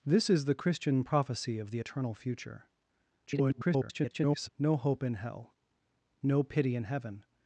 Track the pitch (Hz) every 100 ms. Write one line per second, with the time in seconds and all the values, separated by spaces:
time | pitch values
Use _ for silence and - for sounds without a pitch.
0 | 139 196 - 175 139 139 - 139 151 135
1 | 127 151 135 120 - 110 104 117 113 139
2 | 123 107 127 120 117 110 _ _ _ _
3 | _ _ - 143 135 131 170 139 - -
4 | 123 - 147 147 - - 147 151 139 131
5 | 127 107 113 101 117 _ _ _ _ _
6 | _ _ 139 139 135 151 131 120 101 139
7 | 120 101 _ _